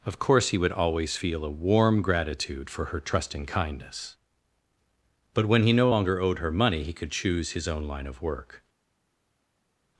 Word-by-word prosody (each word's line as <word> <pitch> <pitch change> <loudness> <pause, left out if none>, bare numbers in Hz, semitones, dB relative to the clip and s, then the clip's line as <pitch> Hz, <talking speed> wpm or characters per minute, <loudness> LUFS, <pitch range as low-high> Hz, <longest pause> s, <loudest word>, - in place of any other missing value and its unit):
Of - - -6
course - - +4
he - - +1
would 90 0 +1
always 80 -3 -1
feel 80 -4 -3
a 75 - -5
warm 105 +8 +3
gratitude 80 -6 -2
for - - -6
her - - -6
trusting 70 - -4
kindness, 75 -6 -6 1.2
but 110 - +2
when 110 +1 +5
he 115 +1 +6
no 125 +1 +6
longer 95 -5 +2
owed 90 -2 0
her 80 -1 -3
money 85 -4 +2
he 85 +4 -7
could 85 -2 -10
choose 85 -2 -1
his 85 +1 -5
own 75 -3 -4
line 70 -1 -8
of 65 -2 -14
work. - - -8
85 Hz, 175 wpm, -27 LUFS, 75-100 Hz, 1.2 s, he